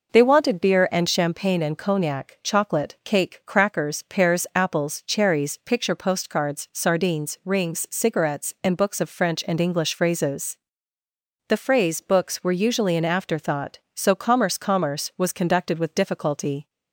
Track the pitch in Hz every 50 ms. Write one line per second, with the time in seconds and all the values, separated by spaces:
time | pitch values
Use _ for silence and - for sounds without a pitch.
0 | _ _ - 226 247 254 277 302 294 285 208 170 - 196 190 185 185 - - 175
1 | 175 - - - 175 175 170 - - 190 185 170 156 147 156 - - 202 196 196
2 | 175 151 139 135 - - - _ _ - - 202 208 _ - 151 143 - - _
3 | _ - - 196 175 - - _ _ - - 208 196 208 - 170 147 147 156 -
4 | - _ - 202 180 170 175 180 - - _ 185 185 185 - 160 143 156 - -
5 | _ - - 214 208 196 170 147 143 147 - _ _ - 247 240 - - 175 -
6 | - 190 185 185 - - - 165 147 147 143 - - _ _ - - 185 170 165
7 | 190 180 165 151 151 - - _ _ 185 196 196 180 165 165 - - _ - -
8 | - 226 - 214 165 151 147 143 - - - _ - 190 180 - 202 202 - -
9 | 175 - - - 185 170 165 - - - 170 160 170 180 175 170 156 - - -
10 | 175 170 170 165 165 143 139 147 - - - _ _ _ _ _ _ _ _ _
11 | _ _ _ _ _ _ _ _ _ _ 220 - - - 269 254 190 165 165 -
12 | _ - 190 185 - - - - - 180 180 175 208 233 240 - 220 185 170 165
13 | 160 160 175 190 - - 170 151 - - 151 143 139 - - - _ _ _ -
14 | - 208 190 _ - 233 240 254 220 180 - - - - 196 190 170 143 143 147
15 | - - _ - 185 180 - - 180 165 180 180 - - 170 160 165 151 _ -
16 | 196 - 190 - - 156 147 - - 147 139 143 151 _ _ _ _ _